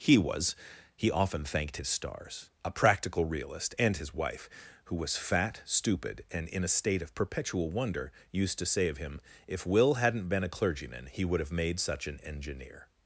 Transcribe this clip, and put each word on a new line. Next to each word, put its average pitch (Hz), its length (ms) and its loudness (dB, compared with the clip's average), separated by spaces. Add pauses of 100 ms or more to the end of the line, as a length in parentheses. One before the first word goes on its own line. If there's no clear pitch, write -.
He 147 140 10
was, 85 380 2 (420)
he 107 140 2
often 85 340 0
thanked 76 320 -4
his 71 140 -6
stars, - 600 -6 (120)
a 90 80 -4
practical 98 540 4
Realist, 78 540 -4
and 110 180 4
his 69 160 -8
wife, 73 340 -4 (380)
who - 100 -4
was 82 220 -2
fat, 101 480 -2
stupid, - 680 0
and 82 180 -4
in 92 140 -4
a 85 60 -2
state 95 320 2
of - 140 -8
perpetual 95 560 -2
wonder, 82 420 -2 (180)
used 95 280 0
to 90 80 -2
say 90 220 2
of 73 100 -4
him, 71 240 -8 (240)
"If 92 180 -6
Will 117 300 6
hadn't 117 340 0
been 98 140 2
a 87 60 -2
clergyman 69 580 -2
he 92 180 -4
would 87 160 2
have 73 100 -4
made 85 280 0
such - 280 -4
an 73 120 -8
engineer. 71 680 -10 (160)